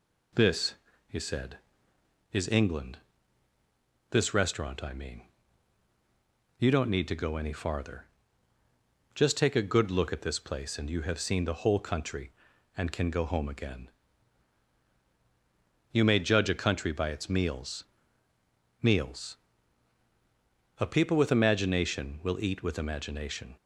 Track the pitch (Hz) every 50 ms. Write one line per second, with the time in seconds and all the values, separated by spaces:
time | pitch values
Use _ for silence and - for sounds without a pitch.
0 | _ _ _ _ _ _ _ - 113 95 85 - - - - _ _ _ _ _
1 | _ _ - - - - - 71 65 65 - - _ _ _ _ _ _ _ _
2 | _ _ _ _ _ _ - 104 90 - 110 110 110 92 82 73 67 64 64 -
3 | _ _ _ _ _ _ _ _ _ _ _ _ _ _ _ _ _ _ _ _
4 | _ _ - 120 - - - 104 95 87 - - 76 69 67 - - 71 65 67
5 | 69 65 60 58 - _ _ _ _ _ _ _ _ _ _ _ _ _ _ _
6 | _ _ _ _ _ _ _ _ _ _ _ _ 123 127 135 139 127 117 98 92
7 | 85 - - 80 87 80 78 80 78 76 76 - - 82 76 71 67 - 64 64
8 | - _ _ _ _ _ _ _ _ _ _ _ _ _ _ _ _ _ _ _
9 | _ _ _ - 151 143 - - 151 139 - 123 104 90 117 117 110 92 92 92
10 | 87 78 85 78 - 82 78 - _ - - 69 69 73 - - 73 73 85 85
11 | 76 90 85 - - - 98 92 87 82 85 - - 113 104 98 - - 87 82
12 | 80 - - 71 69 - _ _ _ _ _ _ _ _ _ - 92 82 - -
13 | 90 85 78 87 82 80 90 80 73 71 69 - - 69 64 62 62 - _ _
14 | _ _ _ _ _ _ _ _ _ _ _ _ _ _ _ _ _ _ _ _
15 | _ _ _ _ _ _ _ _ _ _ _ _ _ _ _ _ _ _ - 113
16 | 110 107 107 101 87 - 110 107 101 - 87 - - 107 98 87 - 85 76 -
17 | 78 78 76 71 - - 92 92 90 82 69 64 65 - - - - _ _ _
18 | _ _ _ _ _ _ _ _ _ _ _ _ _ _ _ _ - 117 107 87
19 | 69 65 65 - - - - _ _ _ _ _ _ _ _ _ _ _ _ _
20 | _ _ _ _ _ _ _ _ _ _ _ _ _ _ _ - 117 - - 156
21 | 160 160 170 151 139 - 135 117 113 110 107 95 98 92 92 90 87 - - -
22 | 71 67 71 78 82 90 90 95 110 95 95 - - 87 78 - 78 76 76 73
23 | - - 73 71 73 71 - - - 64 - _ _